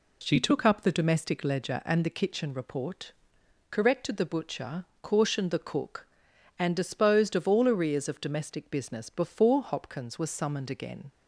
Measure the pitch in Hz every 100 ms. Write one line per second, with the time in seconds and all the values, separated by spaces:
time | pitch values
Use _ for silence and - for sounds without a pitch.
0 | _ _ - 151 - 285 220 208 196 165
1 | 160 160 - 156 143 135 - 131 - 165
2 | 165 - 196 - 151 131 - 139 135 -
3 | - _ _ _ _ _ _ - 214 262
4 | - 208 165 165 - - 120 165 - _
5 | - 208 214 - 180 160 - 147 - -
6 | - _ _ _ _ - 175 175 180 -
7 | 214 208 214 180 175 214 254 208 160 143
8 | 135 143 147 151 147 156 - 147 - 113
9 | - - 170 - 226 277 - 139 - -
10 | 120 - 160 - 147 143 131 131 123 120
11 | 139 _